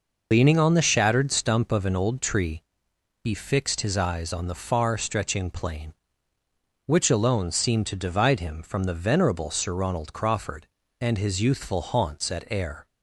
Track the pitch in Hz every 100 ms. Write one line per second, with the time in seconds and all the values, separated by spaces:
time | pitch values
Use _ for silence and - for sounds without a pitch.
0 | _ _ _ 113 139 160 156 170 151 120
1 | 107 120 139 - - 113 117 107 95 92
2 | 98 131 - 107 85 78 _ _ _ _
3 | _ _ 117 101 - 139 - - 107 95
4 | 90 85 82 87 90 87 - 120 117 110
5 | - 110 95 101 90 - 87 78 78 -
6 | _ _ _ _ _ _ _ _ - 170
7 | - 117 117 117 87 - - 113 104 95
8 | 92 90 123 123 82 78 - 104 92 82
9 | 92 156 165 85 76 - - 90 95 87
10 | 78 - 110 107 - - - _ _ _
11 | 120 110 104 92 117 135 - 90 - 123
12 | 87 73 - 85 - 101 85 73 - _